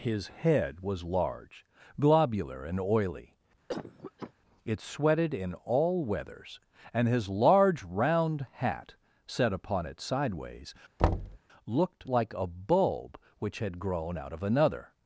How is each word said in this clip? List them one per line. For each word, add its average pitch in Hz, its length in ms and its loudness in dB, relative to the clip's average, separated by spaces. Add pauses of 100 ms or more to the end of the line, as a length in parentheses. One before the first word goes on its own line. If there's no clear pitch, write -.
His 110 280 -2
head 90 500 0
was 95 240 -4
large, 82 600 -2 (360)
globular 110 640 2
and 87 140 -2
oily; 92 580 0 (1300)
it 110 140 -4
sweated 156 540 0
in 92 220 -6
all 160 500 0
weathers; - 540 -6 (320)
and 120 160 2
his 117 220 2
large 156 540 4
round 143 680 0
hat, - 440 -6 (300)
set 117 280 0
upon 90 320 -2
it 67 160 -12
sideways, 78 720 -4 (920)
looked 131 460 -2
like 120 260 2
a 92 140 -2
bulb 90 720 0 (200)
which 104 200 -4
had 90 220 -4
grown 87 360 -2
out 71 160 -8
of 82 120 -8
another. 113 500 2 (120)